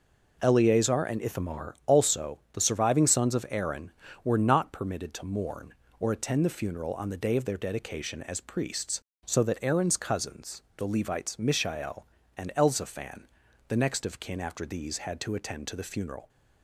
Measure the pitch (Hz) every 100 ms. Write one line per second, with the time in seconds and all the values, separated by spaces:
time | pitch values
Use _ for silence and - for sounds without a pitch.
0 | _ _ _ _ 123 123 113 113 113 131
1 | - 113 90 - 87 80 80 - - 143
2 | 143 - 73 73 _ - - 107 110 135
3 | 151 - 123 120 - 107 87 73 87 _
4 | - - 127 117 110 143 - - 95 90
5 | 87 - 92 101 85 71 - - _ -
6 | 113 107 - 127 170 - 101 85 82 92
7 | 101 92 107 123 123 98 95 107 - 80
8 | - 78 82 87 - - - - - -
9 | _ _ - - 113 - 127 165 185 -
10 | - 104 - - - - _ - 101 107
11 | 98 87 - - 120 147 - 78 71 -
12 | - _ _ - 92 - 147 131 - -
13 | 69 - - _ _ _ _ 110 131 -
14 | 95 - - 92 85 - 76 87 76 -
15 | - 82 - 104 - 76 73 90 92 107
16 | 87 65 - _ _ _